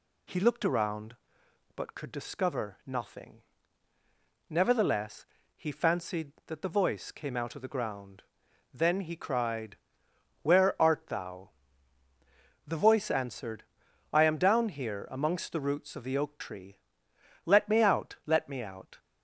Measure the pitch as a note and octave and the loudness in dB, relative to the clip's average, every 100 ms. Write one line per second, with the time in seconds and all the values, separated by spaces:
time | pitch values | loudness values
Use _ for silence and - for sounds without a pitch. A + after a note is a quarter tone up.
0 | _ _ - F3+ G#3+ A#3 F3 A#2+ G#2+ G#2+ | _ _ -6 2 2 2 0 2 0 -2
1 | G#2+ - _ _ _ _ _ - - - | -10 -16 _ _ _ _ _ -8 -8 -8
2 | C3+ C#3+ - - F#3 C#3+ G#2 - - C3 | -10 -10 -10 -2 -2 0 -6 -8 -6 -6
3 | A2+ - - A2 _ _ _ _ _ _ | -6 -14 -16 -20 _ _ _ _ _ _
4 | _ _ _ _ _ D#3 F#3+ B3 F3+ G#2+ | _ _ _ _ _ 2 4 4 4 2
5 | G#2+ - - _ _ _ D3+ - E3 F3 | -2 -12 -20 _ _ _ -8 0 2 2
6 | - E3+ D3 - - D#3 F3+ G3 E3+ A2+ | -2 -6 -6 -14 -12 -8 -2 0 0 -2
7 | - - D3 B2 A#2+ B2+ B2 C3 A2+ G2+ | -8 -8 -6 -4 -4 -6 -6 -4 -4 -6
8 | G2 G2 _ _ _ _ _ B2 E3 F#3 | -12 -20 _ _ _ _ _ 0 2 2
9 | E3 E3+ - B2+ A#2+ A2+ A2 - _ _ | -4 -8 -2 0 0 -2 -6 -14 _ _
10 | _ _ _ _ C#3+ F3+ F#3+ - D#3+ D#3 | _ _ _ _ 4 6 6 4 2 2
11 | - A2 F#2 F2+ G2+ _ _ _ _ _ | -2 -6 -6 -12 -16 _ _ _ _ _
12 | _ _ _ _ _ _ - D#3 G#3 A3 | _ _ _ _ _ _ -8 2 4 4
13 | - C#3+ B2 - A#2+ A2 _ _ _ _ | 2 -2 -2 -6 -8 -10 _ _ _ _
14 | _ D3+ D#3+ D#3 F#3 A#3 A#3 C#3+ A#2+ G2+ | _ 4 4 4 4 4 0 -4 -4 -4
15 | - C3+ D3+ F3+ - D#3+ C#3 D3 - D3+ | -6 -2 -2 -2 -4 -4 -2 -4 -6 -10
16 | A#2+ C3+ D3 _ - G2+ F#2+ - _ _ | -4 -4 -4 _ -12 -10 -12 -20 _ _
17 | _ _ _ _ - G3+ G#3 A3 G#3+ B2 | _ _ _ _ 2 2 4 4 4 2
18 | - - - D#3+ - C3+ G#2 F#2+ - - | -2 -14 0 0 0 -8 -8 -10 -16 -20
19 | _ _ | _ _